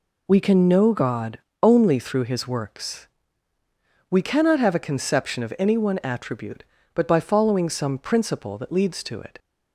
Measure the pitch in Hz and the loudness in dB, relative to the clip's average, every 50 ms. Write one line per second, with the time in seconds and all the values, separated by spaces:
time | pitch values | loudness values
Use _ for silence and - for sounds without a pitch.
0 | _ _ _ _ _ - 190 196 - - 196 185 180 180 180 190 208 226 214 - | _ _ _ _ _ 2 2 2 4 4 4 4 6 6 4 4 4 2 2 2
1 | 135 127 120 117 113 113 107 - _ _ _ _ - 220 240 240 226 185 139 123 | 0 0 0 -4 -6 -8 -10 -14 _ _ _ _ 4 6 6 6 6 4 2 0
2 | - - - 131 123 113 127 120 - 123 123 117 107 - _ - - - - - | -2 -4 -4 -4 -2 -2 -4 -6 -4 -6 -6 -6 -6 -8 _ -14 -12 -12 -12 -14
3 | - _ _ _ _ _ _ _ _ _ _ _ _ _ _ _ _ _ _ _ | -18 _ _ _ _ _ _ _ _ _ _ _ _ _ _ _ _ _ _ _
4 | _ _ 185 190 180 - - 294 320 320 320 277 247 202 170 165 - - 143 127 | _ _ -2 0 0 0 0 2 2 2 2 2 2 0 0 0 -4 -4 -6 -6
5 | - - 156 135 - - - 127 117 113 - - 190 208 220 233 214 208 190 190 | -4 -2 -2 -2 -2 -4 -8 -8 -8 -8 -6 -2 0 0 0 0 -2 -2 -4 -4
6 | - 135 123 120 - - 123 113 107 104 - - - _ _ _ _ _ _ - | -4 -6 -8 -8 -8 -12 -12 -10 -10 -14 -14 -16 -20 _ _ _ _ _ _ -6
7 | 165 - 170 165 156 - 208 208 220 220 208 190 175 160 - - 151 139 135 131 | 0 2 0 0 2 0 0 2 2 2 2 0 -2 -2 -4 -4 -4 -4 -4 -6
8 | _ - 233 233 214 - - - - 104 98 104 120 - 165 185 202 190 160 - | _ -2 0 0 0 -2 -8 -8 -8 -12 -10 -10 -10 -4 -2 -2 -2 -2 -4 -8
9 | - - 120 98 95 - _ - _ _ _ _ _ _ | -12 -10 -12 -12 -12 -16 _ -20 _ _ _ _ _ _